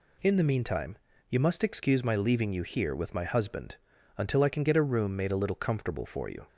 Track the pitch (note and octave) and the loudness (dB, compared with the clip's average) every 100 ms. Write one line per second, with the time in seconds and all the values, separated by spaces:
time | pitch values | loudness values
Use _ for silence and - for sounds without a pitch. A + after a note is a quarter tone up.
0 | _ _ G3 G3 D#3 C3 A#2 F2 C#2 F#2 | _ _ 2 4 4 2 0 -2 -4 -12
1 | _ _ _ B2 D3+ - G#3+ - - C3+ | _ _ _ 2 2 2 -2 0 2 2
2 | A#2+ G#2+ G#2 A#2+ G#2 F#2 E2+ - E2 C#2+ | 2 2 2 2 2 -2 -4 -2 -2 -2
3 | E2 F2+ F2 A#2+ G#2 - A1+ - _ _ | -4 -4 0 0 0 -8 -10 -18 _ _
4 | _ - G#2 C3+ C#3+ D3 C#3+ D#3 D3 A#2 | _ -8 0 2 2 2 2 2 2 0
5 | G#2 F#2+ F#2+ G2 G2 F#2 - A2 - C#2+ | 0 -2 -2 0 0 -2 -2 -2 -4 -6
6 | - - A1+ G1+ - | -6 -6 -8 -10 -14